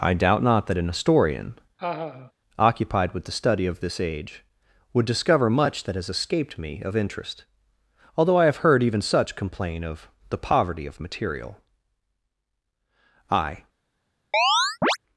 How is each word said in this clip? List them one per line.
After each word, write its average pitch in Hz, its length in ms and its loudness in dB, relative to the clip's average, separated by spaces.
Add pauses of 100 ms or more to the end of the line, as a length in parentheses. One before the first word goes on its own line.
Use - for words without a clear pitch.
I 90 120 4
doubt 92 260 4
not 117 240 4
that 90 140 -2
an 87 80 0
historian, 85 720 0 (1000)
occupied 107 520 2
with 87 140 -8
the - 60 -10
study 98 340 0
of 87 140 -4
this 87 200 -6
age, 82 440 -6 (500)
would 120 120 2
discover 123 440 2
much 139 340 0
that 95 120 -6
has 92 140 -6
escaped - 500 -6
me 76 240 -10
of 95 120 -6
interest, - 480 -4 (720)
although 180 220 4
I 170 80 6
have 143 120 4
heard 135 260 4
even 107 180 2
such - 340 0
complain 85 480 -6
of 80 260 -10 (200)
the - 80 -4
poverty 87 480 0
of 71 140 -14
material. 76 580 -8 (1700)
I 82 320 -2 (1500)